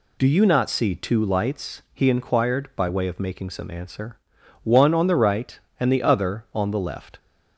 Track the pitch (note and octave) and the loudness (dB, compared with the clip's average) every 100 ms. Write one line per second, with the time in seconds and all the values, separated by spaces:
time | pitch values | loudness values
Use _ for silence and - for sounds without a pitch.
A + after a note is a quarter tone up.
0 | _ _ C3+ D#3+ G#3+ D3 G#2+ - G#2+ F2+ | _ _ 2 4 4 4 0 -2 -2 -2
1 | - A2+ G#2 F#2 A2+ C#3+ - - _ - | -2 0 2 0 0 -6 -14 -16 _ -2
2 | C3+ B2 - A#2+ A#2+ B2+ C#3 - F#2 F#2 | 0 0 0 0 0 -4 -6 -4 -2 -2
3 | F#2 E2+ F#2+ F2+ F#2 - F2+ E2+ F2+ - | -4 -4 -8 -6 -10 -10 -10 -10 -12 -12
4 | A2 - _ _ - _ A2 B2 D3 E3 | -12 -14 _ _ -20 _ 2 4 4 2
5 | F#3 E3 G#2+ G#2 B2 - _ _ B2+ C3 | 2 2 2 0 -6 -16 _ _ 0 2
6 | - A#2 F#2 G#2+ - A2 G2+ G2+ F2 B1 | 2 2 0 -4 -8 -4 -2 -2 -4 -8
7 | - - _ _ _ | -14 -20 _ _ _